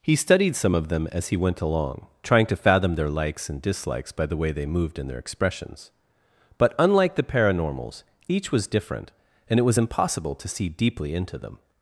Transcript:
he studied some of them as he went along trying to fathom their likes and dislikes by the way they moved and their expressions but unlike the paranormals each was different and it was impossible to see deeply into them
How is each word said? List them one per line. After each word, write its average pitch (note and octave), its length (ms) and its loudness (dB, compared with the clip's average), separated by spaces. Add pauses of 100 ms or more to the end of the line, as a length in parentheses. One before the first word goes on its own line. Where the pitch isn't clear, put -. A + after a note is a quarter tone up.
he D#3 120 4
studied F#3 400 4
some F#2 200 2
of D#2+ 140 0
them D#2+ 240 0
as F2 160 -4
he G#2 80 0
went F2+ 240 0
along D#2 460 -4 (160)
trying A2+ 240 4
to F#2+ 100 0
fathom F#2 380 4
their D#2 160 0
likes D2+ 400 -4
and D2 100 -8
dislikes C#2 520 -6
by D#2+ 140 -2
the D#2+ 100 -4
way D#2 140 -2
they D2 160 -4
moved E2 320 -2
and C2+ 120 -6
their B1 80 -8
expressions - 760 -6 (640)
but - 200 4
unlike F#3 380 4
the C#3 80 0
paranormals E2 800 0 (220)
each F#3+ 240 -2
was G#2+ 160 0
different - 460 -4 (380)
and A#2 80 4
it A#2+ 60 4
was A#2+ 160 4
impossible A2+ 580 -2
to - 120 -12
see F#2+ 200 -4
deeply D#2+ 460 -2
into F2+ 240 -4
them A1 200 -14 (240)